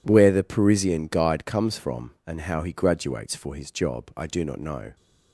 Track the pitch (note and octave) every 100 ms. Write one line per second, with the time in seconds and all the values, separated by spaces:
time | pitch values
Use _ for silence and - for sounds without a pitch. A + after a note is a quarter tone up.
0 | - G#2+ G2+ F#2+ F#2 - G2+ G#2 F#2+ E2
1 | D#2 F2 E2 D#2 - G#2+ A2 G#2 - A#1+
2 | A#1 _ - D#2+ D#2+ D#2+ E2+ - F#2 E2
3 | C#2+ A#1 - - C#2 C#2+ C#2 - E2 A#1+
4 | - - D#2 F2+ D#2 G#1 D#2 C2+ G#1 -
5 | _ _ _